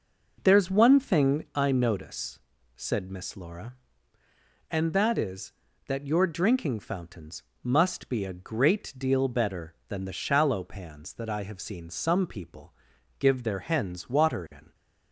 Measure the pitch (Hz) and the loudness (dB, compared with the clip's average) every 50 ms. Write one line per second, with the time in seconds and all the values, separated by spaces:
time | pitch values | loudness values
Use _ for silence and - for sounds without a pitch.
0 | _ _ _ _ _ _ _ - _ 185 196 208 180 180 190 202 226 254 277 277 | _ _ _ _ _ _ _ 0 _ 6 6 6 4 4 4 6 8 8 8 6
1 | - - 190 156 139 135 139 156 - _ _ 143 139 139 135 127 123 120 107 90 | 6 2 2 4 4 4 2 0 -2 _ _ 0 0 2 2 2 4 2 2 0
2 | 80 73 - - - - - _ _ _ _ _ _ _ _ - - - 131 104 | -4 -10 -10 -10 -10 -12 -14 _ _ _ _ _ _ _ _ -12 -4 -2 -2 -2
3 | 92 92 95 95 - - - 95 90 85 85 85 92 120 127 _ _ _ _ _ | -2 -4 -8 -8 -8 -10 -10 -10 -10 -10 -10 -10 -10 -12 -14 _ _ _ _ _
4 | _ _ _ _ _ _ _ _ _ _ _ _ _ _ - 160 165 165 156 190 | _ _ _ _ _ _ _ _ _ _ _ _ _ _ -2 0 0 2 2 2
5 | 208 226 226 160 113 95 92 95 - - _ _ _ _ _ _ _ - 135 139 | 2 2 0 0 -2 -4 -6 -10 -14 -16 _ _ _ _ _ _ _ -6 -6 -6
6 | 143 139 156 170 185 175 151 - 175 214 254 254 - 151 120 104 - - 104 90 | -2 0 2 2 2 2 0 0 2 2 2 2 0 -2 -4 -4 -4 -6 -6 -6
7 | 85 - - 85 78 78 - - _ _ _ _ - 123 123 147 175 185 - - | -6 -10 -14 -14 -14 -14 -14 -16 _ _ _ _ -2 2 4 4 4 2 -2 -10
8 | - _ 127 110 98 95 92 90 - - 110 110 131 156 208 208 - - - 127 | -6 _ -2 -2 -2 -4 -6 -10 -10 -8 0 2 4 4 4 2 -4 -14 -10 -4
9 | 135 131 131 131 135 131 120 123 113 101 92 87 82 80 _ _ _ _ 107 95 | 0 2 2 2 2 0 0 0 0 0 -2 -6 -8 -10 _ _ _ _ -6 -4
10 | 95 95 95 - - - 143 143 156 147 117 95 90 _ - 104 90 80 76 76 | -4 -6 -6 -8 -2 0 2 4 4 4 2 0 -2 _ -10 -10 -10 -10 -12 -14
11 | 76 - - - 113 110 107 107 98 95 107 95 - - 104 87 82 80 - - | -16 -16 -10 -8 -6 -4 -4 -4 -4 -6 -8 -12 -10 -10 -8 -10 -10 -10 -10 -6
12 | - 160 170 196 185 180 - 104 85 - - 71 73 - _ _ _ _ _ _ | -2 0 0 0 0 -2 -4 -10 -10 -10 -14 -18 -18 -18 _ _ _ _ _ _
13 | _ _ _ _ - 135 135 131 117 117 101 95 - - 165 147 107 92 87 90 | _ _ _ _ 2 2 2 2 -2 -2 -2 -2 -2 -2 -2 -2 -2 -4 -6 -10
14 | - - 123 143 156 156 131 101 85 - - - - - _ _ _ _ _ _ | -8 -2 2 2 2 2 0 -4 -8 -10 -14 -20 -20 -20 _ _ _ _ _ _
15 | _ _ | _ _